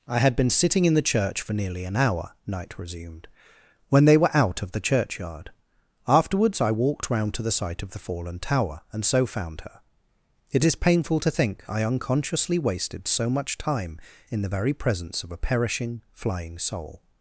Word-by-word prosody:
'I 120 0 0
had 135 0 +4
been 130 0 +2
sitting 175 - +4
in 165 - +5
the 155 - +5
church 105 -8 0
for 110 - -6
nearly 90 -3 -4
an 95 +2 -6
hour,' 110 -11 0
Knight 95 -2 -8
resumed, 85 -1 -12 0.6
when 140 +1 +7
they 150 0 +10
were 170 0 +3
out 110 -11 +3
of 100 -3 -7
the 110 - -4
churchyard. 95 - -2 0.6
'Afterwards 195 - +4
I 105 - +2
walked 125 +6 -1
round 110 -4 -1
to 115 - -4
the 115 - -2
site 90 -3 -2
of 95 - -11
the - - -10
fallen 85 0 -8
tower, 90 - -1
and 110 -1 -4
so 130 +4 +4
found 85 -9 -8
her. - - -18 0.7
It - - +3
is 165 - +5
painful 170 -2 +2
to 160 - +2
think 100 -8 -1
I 110 +3 -1
unconsciously 135 +8 0
wasted 95 - -3
so 115 0 +2
much 140 +3 -2
time 95 - -4 0.3
in 110 - -3
the 100 - -4
very 100 +8 -1
presence 100 - -3
of 85 - -15
a 85 - -10
perishing, 120 +1 -2
flying 85 -2 -6
soul. - - -6
110 Hz, 190 wpm, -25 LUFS, 90-140 Hz, 0.7 s, they